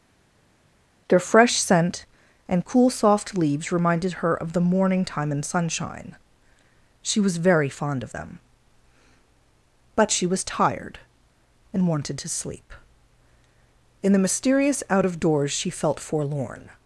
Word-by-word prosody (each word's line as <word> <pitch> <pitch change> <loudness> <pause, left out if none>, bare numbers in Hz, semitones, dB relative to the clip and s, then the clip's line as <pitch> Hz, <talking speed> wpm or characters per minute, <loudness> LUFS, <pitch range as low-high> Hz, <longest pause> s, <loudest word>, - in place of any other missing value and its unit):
Their 180 - +5
fresh 225 +6 +5
scent 180 -1 +1 0.4
and 180 -2 -1
cool, 255 0 +4
soft 205 -5 +1
leaves 155 +1 -1
reminded 170 +1 0
her 170 -1 -1
of 165 -1 -7
the 180 - 0
morning 185 +1 +1
time 150 -2 -5
and 145 +1 -4
sunshine. 170 -1 -5 0.9
She 220 - 0
was 195 -4 +1
very 165 -5 +3
fond 145 -3 -6
of - - -12
them. - - -13 1.6
But 215 -1 +3
she 180 - +2
was 190 +1 -2
tired, - - -2 0.7
and 185 -3 +1
wanted 150 -4 -4
to 170 - -8
sleep. - - -7 1.3
In 195 0 +2
the 200 - +5
mysterious 265 +9 +2
out 190 0 +2
of 175 -3 -4
doors 145 -4 +1
she 160 +7 -2
felt 155 -3 -3
forlorn. 145 -4 -6
180 Hz, 135 wpm, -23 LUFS, 155-195 Hz, 1.6 s, Their